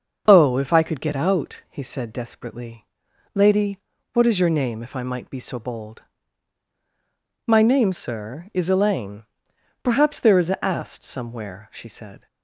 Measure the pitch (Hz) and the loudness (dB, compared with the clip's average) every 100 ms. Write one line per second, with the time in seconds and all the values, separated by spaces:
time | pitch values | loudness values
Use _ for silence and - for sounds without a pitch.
0 | _ _ - 190 143 127 139 165 160 151 | _ _ 8 8 8 2 2 2 2 -4
1 | 151 135 165 190 - - _ - 131 - | -4 -2 0 0 -2 -12 _ -12 -8 -8
2 | 117 123 117 - 147 123 120 117 _ _ | -6 -8 -10 -10 -12 -10 -12 -14 _ _
3 | _ _ _ 196 202 208 208 202 _ _ | _ _ _ 4 4 4 0 -4 _ _
4 | _ 240 240 185 175 156 127 113 120 131 | _ 2 2 4 2 2 0 -4 -8 -6
5 | 127 127 - 131 - 123 113 117 107 113 | -6 -6 -8 -10 -8 -8 -6 -8 -10 -16
6 | _ _ _ _ _ _ _ _ _ _ | _ _ _ _ _ _ _ _ _ _
7 | _ _ _ _ - 220 220 277 202 180 | _ _ _ _ 2 4 4 2 0 -2
8 | - 113 104 143 175 185 170 190 208 160 | -6 -8 -8 -12 -6 -4 0 0 2 -2
9 | 98 101 - _ _ _ _ _ - 226 | -6 -12 -18 _ _ _ _ _ -2 2
10 | 294 - 226 185 165 190 196 143 104 - | 0 2 4 4 2 -2 -2 -4 -6 -14
11 | - 135 117 120 104 92 104 - 120 - | -10 -8 -8 -8 -8 -10 -16 -18 -16 -16
12 | 104 101 _ _ | -16 -18 _ _